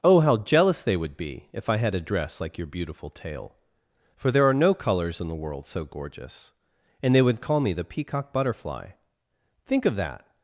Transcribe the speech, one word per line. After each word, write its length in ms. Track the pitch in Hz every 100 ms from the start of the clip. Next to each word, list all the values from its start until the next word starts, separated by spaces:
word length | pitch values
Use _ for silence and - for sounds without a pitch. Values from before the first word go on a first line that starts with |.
"Oh, 160 | 180 180
how 160 | 156 113
jealous 440 | 104 156 190 -
they 160 | - 92
would 180 | 80
be 340 | 71 78 65 -
if 160 | 95 -
I 80 | 110
had 160 | 113
a 80 | 92
dress 400 | 80 98 73 -
like 160 | 82 -
your 100 | 78
beautiful 440 | 87 80 76 76
tail, 440 | - 82 71 52 _ _ _ _ _ _ _
for 160 | 135
there 160 | 135 135
are 60 |
no 200 | 135 170
colors 460 | 190 - 92 85 82
in 80 | 85
the 80 | 80
world 320 | 78 69 -
so 160 | 87
gorgeous, 720 | 76 76 73 - - - - _ _ _ _ _
and 120 | 131
they 80 | 131
would 200 | 127 113
call 180 | - 151
me 140 | 123
the 100 | 82
Peacock 480 | 85 - 147 139 139
Butterfly! 600 | 131 135 107 80 64 50 - _ _ _ _ _ _ _
Think 200 | 269 202
of 100 | 101
that! 340 | 80 57 _ _